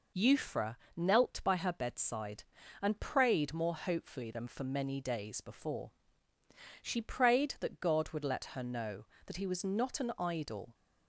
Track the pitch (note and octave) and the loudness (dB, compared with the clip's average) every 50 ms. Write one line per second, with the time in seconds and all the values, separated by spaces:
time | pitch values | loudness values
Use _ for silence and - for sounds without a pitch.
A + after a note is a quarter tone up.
0 | _ _ _ F3+ G3+ B3+ C#4+ C4+ - - - A#2+ G#2+ A2 A#2+ - - - - E3+ | _ _ _ 4 6 6 6 6 4 -2 -2 -2 -2 -2 -4 -10 -16 -12 -4 0
1 | E3+ F3+ G3+ A#3+ B3+ - - - - G3 F#3 F3 E3+ F#3+ E3+ _ B2 B2 - - | 4 6 6 6 6 4 0 -2 0 2 2 2 2 -2 0 _ -4 -4 -2 -4
2 | - - B2 A2 G#2+ G#2 G#2 - - _ _ - - - - - - G3+ G#3+ - | -6 -4 -4 -4 -4 -6 -8 -10 -14 _ _ -20 -20 -20 -8 -2 0 0 0 0
3 | - - - C4+ B3+ B3 A3 E3 D3 C#3 D3+ E3 E3 E3+ E3+ D#3 - F#3+ F3 E3 | -4 2 4 4 6 6 6 4 2 0 0 0 0 0 0 -2 -2 -2 -2 -2
4 | _ - - C3 A#2+ A2+ G#2+ A#2 A#2+ B2 - - C3+ C3 C3+ C#3 C3+ C3+ C3+ C#3 | _ -6 -8 -6 -6 -4 -4 -6 -6 -6 -6 -4 -4 -2 0 -2 -2 -2 -4 -4
5 | C3 B2+ A#2+ A2 G2+ G#2+ G2 - - A2 G#2 - - D#3 C#3 A2 A2 A2 _ _ | -2 -2 -2 -2 -4 -6 -8 -10 -10 -12 -14 -8 -6 -4 -4 -4 -6 -10 _ _
6 | _ _ _ _ _ _ _ _ _ _ - - - - - - - - - A#3 | _ _ _ _ _ _ _ _ _ _ -20 -20 -20 -18 -20 -14 -10 -4 -4 -4
7 | A3 - - - C4 A#3+ A#3+ C4 D4 C#4 - - - - - - - F3 D#3 D#3 | -4 -4 2 4 6 6 6 6 4 0 -4 -6 -6 -6 -6 -2 0 2 2 2
8 | D#3 - - D3+ C#3+ C#3 C3 - - - - C3+ B2 B2 B2 A#2+ A2+ G#2+ G#2 G2+ | 0 0 -4 -4 -2 -2 -2 -2 -4 -8 -6 -6 -4 -4 -4 -4 -4 -4 -6 -8
9 | A2+ _ - - - - - - G3 F#3 F3+ F3+ - F#3+ F#3+ G#3+ B3 C4 - - | -12 _ -20 -20 -12 -10 -6 -4 -2 -2 -2 -2 -2 0 0 0 0 -2 -2 -4
10 | B3+ A#3+ - - F3+ F3 E3+ D#3+ D3 - A2 G2+ G2 A#2+ - _ _ _ _ _ | -4 -4 -4 -2 -2 -2 -2 -2 -4 -4 -6 -8 -8 -10 -16 _ _ _ _ _
11 | _ | _